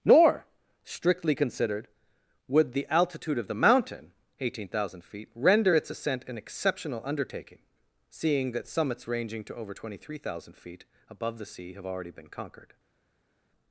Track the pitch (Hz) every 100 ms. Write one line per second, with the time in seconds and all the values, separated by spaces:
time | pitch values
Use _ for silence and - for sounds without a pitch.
0 | 156 285 330 - - _ _ _ - -
1 | 175 180 165 143 135 - 117 104 120 _
2 | _ _ _ _ - 143 139 127 - 160
3 | 180 - - 131 101 104 170 254 - 73
4 | 80 _ _ _ 127 - 98 107 101 90
5 | - 104 107 113 143 214 190 160 - -
6 | 151 127 - 117 - - 196 - 160 120
7 | 135 151 135 87 - - _ _ _ _
8 | _ - 160 139 131 117 - - 143 120
9 | - 120 113 110 104 117 104 98 110 101
10 | - 151 107 85 87 - 87 87 - _
11 | _ 104 113 113 104 - 90 95 92 92
12 | 87 82 78 - 98 - - _ _ _
13 | _ _ _ _ _ _ _